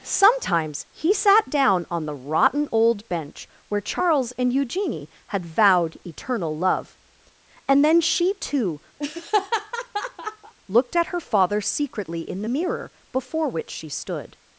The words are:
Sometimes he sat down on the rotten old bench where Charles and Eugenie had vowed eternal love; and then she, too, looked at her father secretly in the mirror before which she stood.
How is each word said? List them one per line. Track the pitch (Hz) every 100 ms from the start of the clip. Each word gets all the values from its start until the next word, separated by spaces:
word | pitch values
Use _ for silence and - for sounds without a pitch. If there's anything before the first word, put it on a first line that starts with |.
Sometimes | - - 392 539 - 170 156 151 -
he | - 320
sat | 427 415 403 330
down | 285 262 185 170
on | 170 151
the |
rotten | 143 135 160 208 294 294
old | 226 226 208 -
bench | 170 147 - - _ _
where | 208
Charles | - - 359 302 240
and | - 247
Eugenie | 254 254 359 392 160 151 - _
had | 196
vowed | 170 160 208 185 165 -
eternal | 175 - - 240 160 156
love; | 180 147 - _ _ _ _ _ _ - -
and | 277
then | 294 330
she, | - - 349 403
too, | - 285 202 151 _ _ 294 330 - 415 - 440 - 480 494 403 480 - - - - _ -
looked | 208 269
at | 349 339
her | 349
father | - 202 180 208
secretly | - - 294 - 180 170
in | - 185
the | 214
mirror | 262 359 151 131 _ _
before | - - 311 302
which | 165 -
she | - 156
stood. | - - 165 110 - _